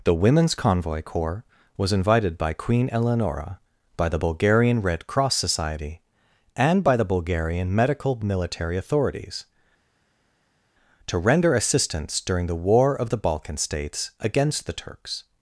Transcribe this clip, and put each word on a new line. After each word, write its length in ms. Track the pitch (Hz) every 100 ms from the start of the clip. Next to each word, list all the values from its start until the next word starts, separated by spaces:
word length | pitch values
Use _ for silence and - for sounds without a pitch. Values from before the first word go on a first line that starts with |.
The 120 | -
Women's 400 | 82 101 156 165
Convoy 480 | - 110 90 85 78
Corps 420 | - 85 80 98 - _ _ -
was 160 | 95
invited 420 | 101 92 113 98
by 180 | 82 80
Queen 360 | 80 - 120 127
Eleonora, 680 | 113 120 117 98 - 85 98 _ _ _
by 140 | - 82
the 80 | 82
Bulgarian 640 | 82 78 104 110 120 120
Red 260 | 98 82 -
Cross 300 | - 135 -
Society, 640 | 90 - 78 78 76 80 _ _ _ _ _ -
and 260 | 139 190
by 140 | 165 123
the 80 |
Bulgarian 720 | 98 92 82 85 80 87 92 101
Medical 420 | 127 143 135 120
Military 560 | 107 95 87 - 82 92
authorities, 680 | - 147 117 - 92 - - _ _ _ _ _ _ _ _ _ _ _ _ _ _ _ -
to 100 | 113
render 380 | 98 160 170
assistance 680 | 123 - 139 - 82 76 -
during 280 | - 90 87
the 60 |
war 400 | 85 90 117 135
of 140 | 131 120
the 80 | 117
Balkan 400 | 87 78 - 76
States 540 | - 76 73 - - _
against 460 | 110 139 147 - -
the 60 |
Turks. 500 | - - - - - _ _